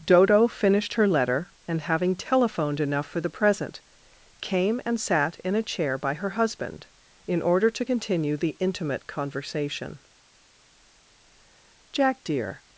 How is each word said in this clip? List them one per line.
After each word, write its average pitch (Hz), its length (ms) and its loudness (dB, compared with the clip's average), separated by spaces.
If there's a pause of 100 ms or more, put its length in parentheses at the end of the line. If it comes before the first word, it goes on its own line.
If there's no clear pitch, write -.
Dodo 196 420 6
finished 202 480 0
her 214 120 4
letter, 139 440 0 (160)
and 165 140 -2
having 175 340 0
telephoned 175 640 0
enough 143 260 0
for - 160 -6
the 165 80 -2
present, - 520 0 (600)
came 196 440 0
and 233 140 -2
sat 160 400 0
in 185 140 -2
a 220 100 0
chair 139 340 -2
by 139 180 -2
her 185 160 -4
husband, 208 560 -4 (400)
in 175 140 0
order 185 280 2
to 240 160 -4
continue 175 540 -2
the 156 240 -2
intimate 180 460 -2
conversation. 143 920 -6 (1900)
"Jack, 262 320 0
dear 120 400 -4 (140)